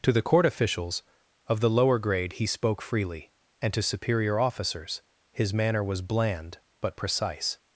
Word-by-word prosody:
To 130 - +6
the 115 -2 +3
court 165 +9 +6
officials 90 - 0 0.4
of 115 -1 +1
the 115 +1 +4
lower 125 +2 +5
grade 95 -4 -1
he 115 - -2
spoke 110 -1 0
freely, 95 - -4 0.3
and - - 0
to - - +1
superior 110 -2 +1
officers 130 -2 -1 0.3
his 105 -3 -1
manner 110 -1 +1
was 100 -2 -3
bland 90 -5 -2 0.2
but - - -3
precise. - - -1
110 Hz, 165 wpm, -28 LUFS, 95-115 Hz, 0.4 s, To